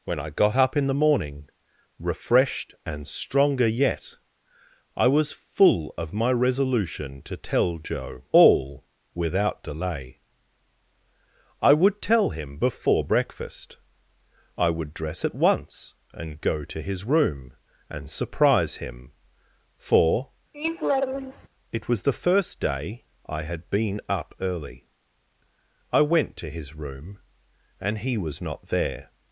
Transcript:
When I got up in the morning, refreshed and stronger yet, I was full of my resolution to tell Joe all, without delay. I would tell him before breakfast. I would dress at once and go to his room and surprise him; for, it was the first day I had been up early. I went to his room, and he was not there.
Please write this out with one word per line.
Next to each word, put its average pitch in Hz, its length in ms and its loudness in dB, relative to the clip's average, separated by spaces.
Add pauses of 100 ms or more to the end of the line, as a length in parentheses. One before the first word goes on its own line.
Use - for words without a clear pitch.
When 85 160 -4
I 73 120 -6
got 104 240 2
up 131 200 2
in 139 120 2
the 135 80 0
morning, 92 540 0 (500)
refreshed 117 720 0 (120)
and 73 220 -6
stronger 135 600 2
yet, 117 480 -2 (800)
I 113 120 2
was 147 240 2
full 104 680 2
of 82 160 -4
my 113 180 0
resolution 120 920 0
to - 140 -6
tell 95 400 0
Joe 65 540 -6
all, 78 540 6 (280)
without 87 500 -2
delay. 76 580 -6 (1400)
I 120 120 6
would 180 280 2
tell 214 280 2
him 73 280 -6
before 110 460 2
breakfast. - 760 -4 (800)
I 87 120 2
would 80 240 -2
dress 78 320 -4
at 156 100 -2
once 143 600 -2 (180)
and 78 280 -10
go 80 220 0
to 76 180 -8
his 92 220 -6
room 95 500 0 (360)
and 76 200 -8
surprise 113 680 0
him; 62 340 -12 (680)
for, 95 540 2 (1400)
it - 160 -6
was 120 140 0
the 110 100 2
first - 480 0
day 78 460 -4 (200)
I 78 180 -4
had 82 260 -8
been 104 380 0
up 92 320 -4
early. 80 480 -6 (1040)
I 135 100 4
went 151 360 2
to 78 120 -8
his 73 240 -8
room, 73 460 -10 (600)
and 104 200 -4
he 120 180 -2
was 80 240 -4
not 78 260 -6
there. 76 440 -2 (200)